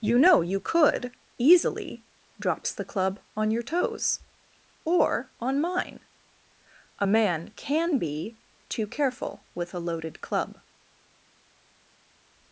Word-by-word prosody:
You 230 +3 +3
know 340 +5 +8
you 185 +4 -1
could 290 -4 +2 0.2
easily 325 +8 +4 0.3
drops - - -1
the - - -5
club 190 -1 -1 0.2
on 215 0 +2
your 230 +2 +1
toes, 360 - 0 0.6
or 345 +2 +2
on 265 +4 0
mine. 360 +3 -2 0.9
A 200 - +1
man 200 -4 +2
can 315 +2 +1
be 170 - -4 0.3
too 215 -2 -2
careful 270 -2 -2
with 175 0 -5
a 180 - -4
loaded 165 -2 -5
club." - - -3
235 Hz, 115 wpm, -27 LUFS, 190-310 Hz, 0.9 s, know